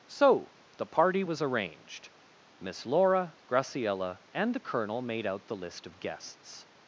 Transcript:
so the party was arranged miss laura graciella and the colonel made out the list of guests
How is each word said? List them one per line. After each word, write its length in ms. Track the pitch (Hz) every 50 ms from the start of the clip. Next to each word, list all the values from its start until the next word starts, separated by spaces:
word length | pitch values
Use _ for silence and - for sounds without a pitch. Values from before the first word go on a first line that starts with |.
| _
so 440 | - - - 277 277 214 120 78 - - - - - -
the 80 | - 110
party 380 | - - 156 165 185 185 196
was 200 | 196 165 165 143
arranged 680 | 156 135 127 117 98 85 76 - - - - - - - - - - - - - - - - -
miss 260 | 92 92 87 - -
laura 500 | 110 135 170 190 185 185 185 180 165 - - _
graciella 720 | - 123 127 135 - - 143 117 104 98 95 92 90 90 - - - -
and 200 | 156 202 240 240
the 60 | 262
colonel 420 | - - - 123 110 101 107 123
made 240 | 127 120 113 113 104
out 220 | 101 95 104 -
the 80 | - 117
list 320 | 98 90 85 - - -
of 120 | 90 80 -
guests 680 | - 95 80 - - - - - - - - - - - - - -